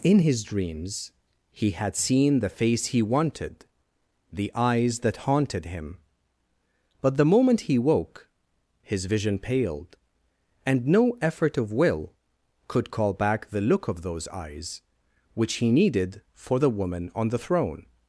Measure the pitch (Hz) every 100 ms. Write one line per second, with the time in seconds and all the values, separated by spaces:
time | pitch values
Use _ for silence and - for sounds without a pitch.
0 | 165 202 160 117 104 101 87 78 90 -
1 | - _ _ _ _ - 107 85 104 -
2 | - 131 143 139 98 - 117 117 - 123
3 | 107 131 160 - 78 - - _ _ _
4 | _ _ _ - 101 117 120 117 120 120
5 | 113 - - 143 143 95 82 87 76 -
6 | _ _ _ _ _ _ _ _ _ _
7 | 135 135 151 214 262 233 - 127 131 131
8 | 82 - _ _ _ _ _ _ - 98
9 | 90 107 104 98 - 131 107 73 80 _
10 | _ _ _ _ _ _ - 131 127 196
11 | 247 240 160 - 156 - 107 107 165 82
12 | - _ _ _ _ _ - 123 120 -
13 | 104 95 104 110 - 104 104 196 - 85
14 | 87 82 78 92 78 76 82 - _ _
15 | _ _ _ - 113 - 117 127 202 104
16 | 92 - _ _ - 131 143 101 92 87
17 | 87 - 113 120 - 175 107 73 - _